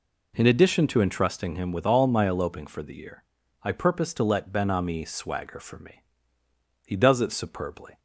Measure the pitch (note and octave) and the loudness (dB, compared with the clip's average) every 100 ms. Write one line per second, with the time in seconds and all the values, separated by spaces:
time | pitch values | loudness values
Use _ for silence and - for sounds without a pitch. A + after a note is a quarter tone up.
0 | _ _ _ - A#2 B2 F#3 - D3 A#2+ | _ _ _ 2 4 6 4 4 2 2
1 | F#2+ - F#2 - F2+ E2+ F2+ E2+ F#2 B2 | 0 2 -2 0 -8 -6 -4 -2 2 4
2 | C3 A#2 G2 F#2 F2 D2 D2 - C#2+ C#2 | 4 2 2 2 -2 -4 -12 -12 -12 -14
3 | D2+ - _ _ _ _ G2+ - F3 E3+ | -16 -20 _ _ _ _ -8 0 0 0
4 | D#3+ - G#2+ G2+ - G2+ G2 F#2 F2 E2 | -6 -2 0 0 -2 -2 0 0 -2 -6
5 | C#2 - - C#2 C#2 - - - F2 - | -8 -10 -8 -8 -8 -16 -16 -18 -20 -20
6 | _ _ _ _ _ _ _ _ _ G2+ | _ _ _ _ _ _ _ _ _ 4
7 | C3 B2 A2 - - - C#2+ - - - | 4 4 0 -4 -10 -8 -10 -12 -20 -20